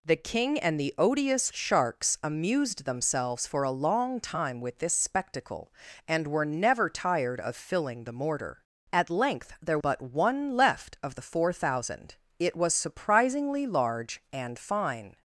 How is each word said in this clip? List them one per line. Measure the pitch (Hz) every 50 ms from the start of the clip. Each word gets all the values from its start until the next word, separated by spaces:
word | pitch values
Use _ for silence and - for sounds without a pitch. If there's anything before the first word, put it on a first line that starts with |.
| _
The | 156 160
King | 160 - - - 233 240 269 294 302
and | - 170 156 147
the | 143 135 -
odious | - 160 214 277 294 277 277 262 254 - - -
sharks | - - - 214 165 127 117 - _ - - - - -
amused | 151 151 156 165 196 247 285 285 233 - - 143
themselves | 135 123 123 - - - 135 123 123 123 - -
for | - - 143 139
a | 135
long | 131 131 143 160 202 233 247 254 262 233
time | - - - 165 160 139 123 120
with | 120 123 - _
this | 156 170 -
spectacle, | - - - - 190 185 _ - 135 - - 92 78 - _ _ - - - - - _
and | - 160 160 160
were | 147 147 156 151
never | 151 151 165 196 233 262 240 208 160
tired | - - - 180 180 160 127 123 123 120
of | - 120 120
filling | - - - 185 180 151 131 117 120 113
the | 120
mortar; | 117 123 139 156 156 139 107 73 - - _ _ _ _ _ _
at | - 175 175 -
length | 170 185 247 285 - 127 - - - -
there | - 165 160
but | 151 147 143 131 -
one | 135 127 123 147 175 226 262 285 285 285 254
left | 247 262 226 135 - - - - _ -
of | 143 -
the | - -
four | - - 170 165 175 175
thousand; | - - 147 131 127 120 - - - - - - _ _ _ _ _
it | 170 175 -
was | 165 175 170 -
surprisingly | - - 160 _ - - - 208 220 247 262 254 285 285 285 277 285 285
large | 254 185 143 123 117 117 117 117 117 - - _ _
and | - 135 127 120 120 -
fine. | - - 202 208 196 151 123 113 104 95 - _ _ _ _